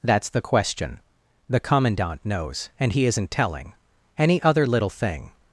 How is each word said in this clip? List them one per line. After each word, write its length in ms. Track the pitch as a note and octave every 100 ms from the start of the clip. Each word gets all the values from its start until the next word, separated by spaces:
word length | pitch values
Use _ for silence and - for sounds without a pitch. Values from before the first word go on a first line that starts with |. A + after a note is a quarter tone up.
that's 260 | A2+ G#2 -
the 120 | A#2+
question. 600 | - A#2 G2 - C#2+ B1+ _ _ _ _ -
The 120 | B2
commandant 640 | - C#3+ B2+ G2 F2 -
knows, 460 | G#2+ G2 D2+ - - _
and 140 | C3
he 160 | G2 B2+
isn't 240 | A2+ F#2+
telling. 440 | - A2 D2 - _ _ _ _ -
Any 260 | D#3 F3
other 240 | D#3+ D3+ C3+
little 240 | A#2 G2+
thing?" 420 | - A#2 D2+ D2 _ _